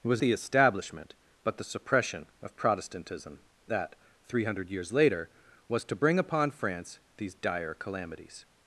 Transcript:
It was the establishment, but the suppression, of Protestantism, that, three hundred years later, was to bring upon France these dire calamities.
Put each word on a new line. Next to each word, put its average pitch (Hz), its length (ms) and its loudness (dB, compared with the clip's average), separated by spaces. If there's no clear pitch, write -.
It 117 40 -2
was 120 140 2
the 127 120 4
establishment, 101 800 2
but 110 140 -2
the - 60 -6
suppression, - 600 0
of - 140 -14
Protestantism, 90 840 -2
that, 98 280 -4
three 117 160 0
hundred 95 260 -4
years 92 220 -6
later, 110 380 4
was 113 160 0
to - 120 -4
bring 156 220 4
upon 156 320 2
France 90 500 -6
these 98 160 -6
dire 87 400 -2
calamities. 87 720 -10